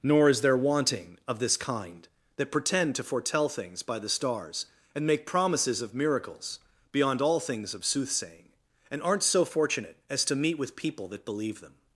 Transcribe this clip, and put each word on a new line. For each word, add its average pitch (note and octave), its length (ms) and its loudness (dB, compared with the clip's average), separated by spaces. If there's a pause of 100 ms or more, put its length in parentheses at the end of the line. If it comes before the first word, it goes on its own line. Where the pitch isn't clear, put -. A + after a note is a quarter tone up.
Nor D3 260 8
is B2 120 4
there C3+ 160 6
wanting B2+ 600 0 (100)
of A#2 120 -4
this A#2+ 180 2
kind F#2 500 -8 (300)
that - 140 -4
pretend D#3 440 2
to C3 80 -4
foretell C#3+ 460 0
things F2+ 340 -8
by A2+ 160 -6
the G#2 100 -8
stars A2 560 -4 (300)
and D3 100 -2
make D3+ 200 2
promises F3 560 0
of A2 120 -8
miracles C3+ 680 -2 (320)
beyond C3+ 300 2
all D3+ 180 2
things G#2+ 340 -6
of F#2+ 120 -10
soothsaying, F2 600 -4 (440)
and C#3+ 120 -8
aren't F#3+ 220 0
so F3+ 220 4
fortunate D3 520 -2 (120)
as C#3 160 0
to C#3+ 100 0
meet D#3 240 0
with C3+ 160 -6
people A2 320 -6
that G2 160 -12
believe G#2+ 380 -6
them. C#2+ 140 -20 (200)